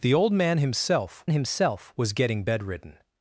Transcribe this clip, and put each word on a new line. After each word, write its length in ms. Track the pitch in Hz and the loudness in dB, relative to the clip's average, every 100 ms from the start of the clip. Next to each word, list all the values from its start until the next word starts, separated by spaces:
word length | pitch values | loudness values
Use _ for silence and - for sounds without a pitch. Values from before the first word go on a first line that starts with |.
The 140 | 123 | 4
old 180 | 147 214 | 4 4
man 240 | 202 170 170 | 2 2 2
himself 680 | 139 117 - 165 95 - - | 0 -2 0 0 -2 -8 -2
himself 640 | 151 127 - 180 104 - - | -2 -2 0 0 -2 -10 -4
was 160 | 113 | -4
getting 320 | 104 123 107 | 0 0 0
bedridden. 540 | 101 113 98 87 80 - _ _ | -2 -4 -4 -10 -12 -20 _ _